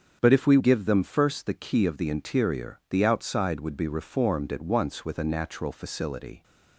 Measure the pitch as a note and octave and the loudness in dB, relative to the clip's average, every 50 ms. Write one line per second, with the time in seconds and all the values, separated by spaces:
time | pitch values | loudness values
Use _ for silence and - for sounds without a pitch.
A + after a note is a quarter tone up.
0 | _ _ _ _ - A#2+ B2+ C3+ - C#3+ C#3 C#3 G#2 B2 C3 A2 F#2+ G#2 G#2 G2 | _ _ _ _ 6 6 6 6 6 6 6 6 6 4 4 4 2 2 2 2
1 | F2+ - - D3+ C#3+ C#3+ C#3+ - - - F#2+ _ - - - A#2+ G2+ F2 D2+ - | 2 0 0 0 0 0 0 -4 -6 -6 -8 _ -6 -2 0 2 2 2 0 -2
2 | F2 D#2 D2+ D2+ - - - C3 A#2 F2+ D2 B1+ A#1+ A1+ - _ _ _ - F#2+ | -4 -2 -2 -4 -6 -2 -2 0 0 0 -2 -4 -6 -10 -14 _ _ _ 0 0
3 | G2+ A2 A#2 - - - - A2+ F#2+ F#2 E2 D2 D2 D#2+ D2 C#2 E2+ D2+ D2 D#2 | 2 2 0 -2 -4 -4 -2 -2 0 0 -2 -4 -6 -8 -4 -4 -4 -4 -4 -6
4 | - - - C3+ B2+ G#2+ F2 D2+ D2 C#2+ D2 C#2 D#2 E2+ A2 A#2 F2+ C#2+ - - | -8 -4 -2 0 0 0 0 -2 -2 -4 -6 -8 -4 -2 -2 -2 -2 -4 -6 -8
5 | - D#2+ D#2 - D#2 D#2+ D#2+ D#2+ D#2+ - - - E2+ D2 - - - - - - | -8 -8 -6 -4 -4 -2 -2 -4 -4 -6 -8 -8 -8 -8 -8 -10 -12 -12 -8 -6
6 | E2 D2+ C2+ - - A1+ A1+ - _ _ _ _ _ _ _ | -6 -6 -6 -8 -10 -14 -16 -18 _ _ _ _ _ _ _